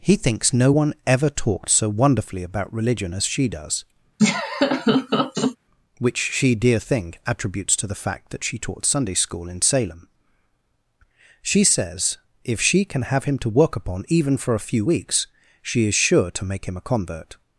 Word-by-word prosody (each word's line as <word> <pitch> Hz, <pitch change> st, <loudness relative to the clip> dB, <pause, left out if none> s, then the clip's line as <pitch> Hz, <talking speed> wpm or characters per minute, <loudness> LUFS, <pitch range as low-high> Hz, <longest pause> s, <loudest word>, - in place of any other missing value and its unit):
He 180 Hz, +3 st, +5 dB
thinks 130 Hz, -, +1 dB
no 130 Hz, +2 st, +4 dB
one 150 Hz, +1 st, +3 dB
ever 130 Hz, +4 st, +3 dB
talked 110 Hz, -9 st, -4 dB
so 110 Hz, -, +6 dB
wonderfully 110 Hz, -5 st, +1 dB
about 95 Hz, +4 st, -7 dB
religion 110 Hz, -5 st, -3 dB
as 100 Hz, -, 0 dB
she 135 Hz, -3 st, 0 dB
does, 75 Hz, -4 st, -5 dB, 2.1 s
which 125 Hz, 0 st, -1 dB
she, 130 Hz, -3 st, +2 dB
dear 120 Hz, 0 st, +2 dB
thing, 105 Hz, -, -4 dB
attributes -, -, 0 dB
to -, -, -3 dB
the -, -, -9 dB
fact -, -, -7 dB
that -, -, -11 dB
she -, -, -3 dB
taught -, -, -6 dB
Sunday 130 Hz, -10 st, +1 dB
school 85 Hz, -1 st, -1 dB
in 90 Hz, 0 st, -12 dB
Salem. 95 Hz, -, +1 dB, 1.3 s
She 200 Hz, -, +3 dB
says, 90 Hz, -, +3 dB, 0.3 s
if 115 Hz, -6 st, -4 dB
she 190 Hz, +3 st, +4 dB
can 135 Hz, -8 st, -4 dB
have 135 Hz, +3 st, -2 dB
him 140 Hz, -2 st, -1 dB
to 115 Hz, -, -3 dB
work 155 Hz, +8 st, +3 dB
upon 95 Hz, 0 st, -8 dB
even 150 Hz, -5 st, +2 dB
for 120 Hz, -, -1 dB
a 105 Hz, -1 st, -5 dB
few 110 Hz, -5 st, -1 dB
weeks, -, -, +1 dB, 0.3 s
she 115 Hz, -3 st, 0 dB
is 100 Hz, -, -1 dB
sure 90 Hz, -, +4 dB
to 100 Hz, +3 st, -6 dB
make 95 Hz, -1 st, -7 dB
him 90 Hz, -2 st, -8 dB
a -, -, -14 dB
convert. 85 Hz, -, -6 dB
115 Hz, 175 wpm, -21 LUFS, 95-135 Hz, 2.1 s, so